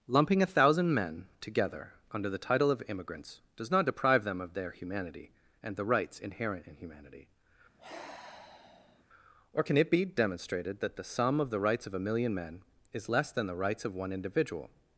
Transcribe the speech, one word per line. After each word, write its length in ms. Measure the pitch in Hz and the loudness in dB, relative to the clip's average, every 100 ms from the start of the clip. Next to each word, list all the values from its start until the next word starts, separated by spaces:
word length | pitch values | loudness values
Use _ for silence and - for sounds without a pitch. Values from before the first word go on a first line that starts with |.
| - | 6
Lumping 340 | 135 151 190 | 4 6 4
a 60 | 185 | 4
thousand 480 | - 139 156 175 | 6 6 6 4
men 300 | 135 87 80 95 _ | 2 0 -6 -14 _
together 520 | - 113 95 78 - - _ | -2 0 0 -2 -12 -18 _
under 160 | 110 101 | -4 -4
the 120 | 95 | -4
title 320 | - 131 143 | 0 4 4
of 100 | 123 110 | 2 -4
immigrants 500 | 95 85 78 - - _ | -8 -8 -12 -14 -20 _
does 140 | - 113 | -12 0
not 160 | 185 | 2
deprive 400 | 143 - 131 131 | 2 2 4 4
them 160 | 101 90 | 2 -4
of 140 | 90 | -6
their 180 | 87 90 | -6 -6
humanity 600 | - 92 98 87 78 78 _ _ _ | -8 -6 -4 -6 -10 -18 _ _ _
and 140 | 110 101 | -10 -4
the 80 | |
rights 360 | 104 117 87 - | 0 0 0 -8
inherent 460 | 104 87 113 92 82 | -12 -6 -6 -6 -10
in 100 | 76 | -16
humanity; 520 | 85 73 71 69 - _ _ _ - _ - - - - - - - - - - _ _ _ - - - _ | -16 -16 -20 -20 -20 _ _ _ -20 _ -16 -14 -14 -16 -18 -20 -20 -20 -20 -20 _ _ _ -20 -20 -20 _
or 120 | - | -4
can 160 | - 143 | 2 4
it 120 | 160 | 4
be 140 | 175 | 2
demonstrated 760 | 190 - 107 87 - 90 87 101 | 2 0 0 -2 -6 -4 -4 -4
that 160 | 107 - | -6 -6
the 60 | |
sum 360 | - - 123 147 | -8 0 0 2
of 100 | 139 | 0
the 120 | 107 | 0
rights 260 | 104 113 107 | 0 0 -4
of 60 | |
a 60 | 95 | -4
million 360 | 98 113 120 | -2 0 0
men 280 | 98 82 87 - _ _ | -2 -6 -12 -20 _ _
is 160 | 117 101 | -10 0
less 240 | 120 151 | 0 0
than 160 | - 101 | -4 -4
the 80 | |
rights 300 | 87 98 107 | -2 -2 0
of 100 | 113 | -4
one 160 | 92 95 | -4 -4
individual? 580 | 95 95 156 139 82 65 _ _ | -4 -2 -2 -2 -6 -10 _ _